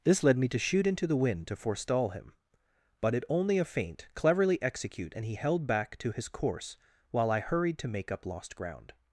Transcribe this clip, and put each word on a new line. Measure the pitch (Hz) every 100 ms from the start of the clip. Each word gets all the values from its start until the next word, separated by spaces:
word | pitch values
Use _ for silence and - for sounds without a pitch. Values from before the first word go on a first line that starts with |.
This | - 190
led | 143 127
me | 131
to | 123
shoot | - 190 196
into | 185 170
the |
wind | 143 131 87 82
to |
forestall | 101 113 101 - 127 113
him. | 92 101 _ _ _ _ _ _ _
But | 110
it | 120 -
only | 170 196 196
a |
feint, | 170 - 87 80 -
cleverly | - 156 180 190 180
execute, | - - 101 - 85
and | 113
he | 110
held | 107 147 170 139
back | 110 107 -
to | 120
his | 117 -
course | - 135 87 - - _ _ _
while | 123 113
I | 110
hurried | - 170 175 165
to | 123
make | 104 -
up | 98
lost | 90 87 -
ground. | - 87 67 52 _ _